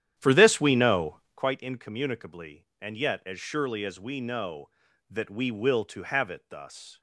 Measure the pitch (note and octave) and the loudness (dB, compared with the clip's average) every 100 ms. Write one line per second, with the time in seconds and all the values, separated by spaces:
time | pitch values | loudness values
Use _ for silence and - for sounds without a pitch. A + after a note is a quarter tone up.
0 | _ _ C#3 C3+ A3 - D3 B2 B2 F#2+ | _ _ 4 8 8 8 2 6 6 4
1 | D#2 - _ _ C3+ C3+ B2+ B2 - A2 | 0 -10 _ _ -4 -4 -8 -12 -10 -6
2 | C#3 A#2 F2 E2+ D#2+ D2 _ _ G2+ A2 | -6 -6 -12 -16 -16 -18 _ _ -14 -6
3 | C#3+ G2 F#2 F#2+ - D3+ C3+ A2 G2+ F2 | -4 -4 -10 -14 -8 -6 -4 -4 -6 -8
4 | G#2+ C#3 A#2+ A#2+ F#2+ D2+ - _ _ _ | -12 -8 -6 -6 -6 -10 -18 _ _ _
5 | _ G2+ G#2 G#2 B2+ G#2 B2 A#2+ G2+ - | _ -8 -6 -6 -6 -2 0 0 -2 -12
6 | - C#3 A2+ E2 _ D2 C#2 - - - | -4 -4 -4 -8 _ -18 -16 -18 -20 -20